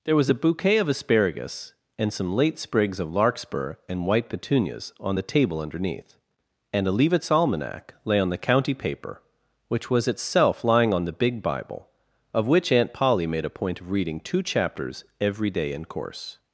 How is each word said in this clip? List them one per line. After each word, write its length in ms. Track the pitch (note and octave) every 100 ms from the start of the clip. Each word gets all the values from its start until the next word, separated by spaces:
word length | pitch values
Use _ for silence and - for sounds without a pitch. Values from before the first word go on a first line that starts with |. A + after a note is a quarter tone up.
There 120 | -
was 160 | D#3 C3+
a 100 | C3
bouquet 360 | D#3+ E3 F#3+ G#3+
of 120 | E3+
asparagus 840 | C3+ - A2+ F#2+ D2 B1 - - _ _
and 160 | - G#2+
some 220 | - F#2
late 240 | G#2 D#3 D#3
sprigs 420 | - A#2 G#2 F#2
of 140 | D#2+
larkspur 640 | F2+ A2+ - - C#2+ C2+ - -
and 200 | F#2 F2
white 220 | A2 A#2
petunias 640 | F#2 - C#3 E2+ A1+ - _
on 160 | G2+
the 80 | F#2+
table 380 | - D3+ A#2 D#2+
underneath, 560 | D#2 E2 F#2 C2+ - _ _ _ _ _ _
and 160 | G#2 F#2+
a 40 |
Leavitt's 380 | G2+ D#3 E3+ -
Almanac 640 | D#3 E3 E2 B1 - - _ -
lay 120 | G#2
on 120 | F#2
the 80 | F2
county 360 | - C3 C3+
paper, 480 | C3 E2 C#2+ G1+ G1+ _ _ _ _ _
which 220 | A#2 -
was 180 | B2 A#2
itself 560 | A2+ - F3+ C3 -
lying 300 | A#2 A#2 A#2
on 100 | F2+
the 80 | E2+
big 300 | D#2+ B2 A#2+
Bible, 480 | E2+ C2+ - G1+ - _ _ _ _
of 140 | A2+ A2
which 240 | E3+ -
Aunt 220 | B2 A2+
Polly 340 | - C3+ G#2+ E2
made 180 | D#2+ D2+
a 40 |
point 320 | - F#2+ F2
of 100 | F2
reading 300 | G2 E2+ D#2
two 200 | - F3+
chapters 640 | F#3 A#2+ F2 - C2 - _ _
every 300 | G#2 G#2 G#2+
day 240 | F#2 D2
in 100 | C#2+
course. 560 | E2 - G1+ - - - _